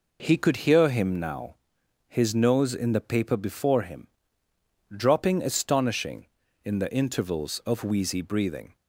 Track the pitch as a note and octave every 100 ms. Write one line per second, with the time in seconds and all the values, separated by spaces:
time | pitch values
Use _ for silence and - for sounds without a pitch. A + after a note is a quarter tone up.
0 | _ _ - E3 E3+ C#3 - D#3+ D#3 A#2+
1 | F#2+ F2+ E2 C#2 B1 - _ _ _ _
2 | _ - A2+ A2+ A#2 C3 C3+ B2 A#2+ G#2+
3 | - A2+ A2+ A2+ G2 - C#3+ C3 F2+ C#2
4 | - _ _ _ _ _ _ _ _ G2+
5 | A#2+ D#3 F#3 F#3 C3+ - - C#3 B2+ G#2
6 | D2+ A1+ - _ _ _ G#2 G2+ F#2+ C3
7 | C3+ - F#2 E2 D2 - - A#2 G#2 G#2
8 | F#2 F#2+ E2+ G#2 G2 C#2 G#1 _